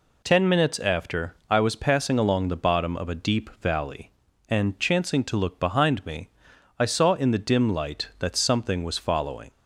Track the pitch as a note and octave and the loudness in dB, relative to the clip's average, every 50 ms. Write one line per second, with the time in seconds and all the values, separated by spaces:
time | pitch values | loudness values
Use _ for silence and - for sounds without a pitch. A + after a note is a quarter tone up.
0 | _ _ _ _ _ - F3 F3+ F#3+ F#3 F3+ F3 D#3+ D3 - - - G2+ F#2 E2+ | _ _ _ _ _ 2 4 4 4 4 4 4 2 2 0 -2 -2 0 0 0
1 | - - - E2+ E2+ E2 - _ _ _ A2 G#2+ A2 A2+ - - - D3 C#3 C#3 | -2 -4 -4 -4 -4 -6 -10 _ _ _ 2 2 2 2 -2 -2 0 0 0 0
2 | - - C3+ A#2+ A2 G2+ F#2+ F#2 F#2 F2+ F2 D#2+ - F2+ F2 F2 E2+ E2+ F2 E2+ | 0 0 0 2 2 2 2 2 0 -2 -4 0 0 2 2 2 0 -2 -4 -6
3 | F2 E2+ F2 E2 - G#2+ G#2+ A2 A2 - - _ - F2+ D#2+ D#2 D2 C#2 C2+ - | -6 -6 -8 -4 -2 0 0 0 -2 -6 -20 _ -2 -2 -2 -2 -4 -6 -10 -16
4 | - _ _ _ _ _ _ _ _ _ A2+ G#2 G2+ G2+ F#2+ _ - - F3 F3+ | -18 _ _ _ _ _ _ _ _ _ 0 0 0 -2 -2 _ -2 0 0 0
5 | F3 - - C#3 A#2+ - - G#2 F#2+ F2 - _ F2+ F2 F#2 C3 D3+ D#3 C3+ F#2+ | 0 0 -2 -2 0 0 -2 -2 -2 -2 -2 _ -2 0 2 2 2 2 0 -2
6 | - E2 D#2 D#2 F2 - _ _ _ - - _ _ _ _ - A#2+ A#2 - - | -4 -10 -10 -10 -12 -16 _ _ _ -20 -20 _ _ _ _ -2 -2 -2 2 2
7 | D#3+ F3 F#3+ - C#3 B2+ A2+ G#2 G#2 - B2+ B2 B2 A2+ F#2 D#2+ D2+ D2 D2+ - | 4 4 4 4 2 2 2 0 2 2 2 2 4 2 0 -2 -4 -6 -6 -8
8 | - - - - - F2 - - - - B2 A#2+ A#2 - F#2+ F2+ E2+ E2+ - - | -10 -12 -8 -6 -6 -4 -2 -2 0 0 0 0 0 -2 -4 -4 -4 -6 -6 -6
9 | - - E2+ D#2 D2 C#2+ C2 A1+ A1+ - _ _ _ | -2 -2 0 0 -2 -4 -8 -10 -14 -20 _ _ _